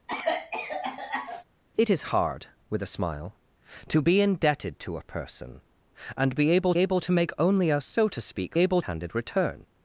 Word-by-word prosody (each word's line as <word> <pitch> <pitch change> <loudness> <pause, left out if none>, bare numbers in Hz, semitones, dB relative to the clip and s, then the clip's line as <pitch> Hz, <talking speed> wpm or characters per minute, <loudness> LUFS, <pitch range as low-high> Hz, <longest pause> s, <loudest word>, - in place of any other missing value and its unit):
It 225 0 +4
is 185 -6 +1
hard," - - 0 0.2
with - - -3
a - - 0
smile, 75 -4 -4 0.5
"to 155 - +4
be 175 +6 +4
indebted 155 - +1
to - - -5
a - - -11
person - - -7 0.5
and 135 -1 0
be 150 +1 +3
able 180 0 +4
able 185 0 +2
to 175 - -3
make 170 -2 +3
only 180 +1 +3
a 145 0 +2
so 220 +9 +5
to 125 - -6
speak 95 - -2
able 180 0 +3
handed 85 - -7
return." 115 0 -2
170 Hz, 160 wpm, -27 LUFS, 135-185 Hz, 0.5 s, so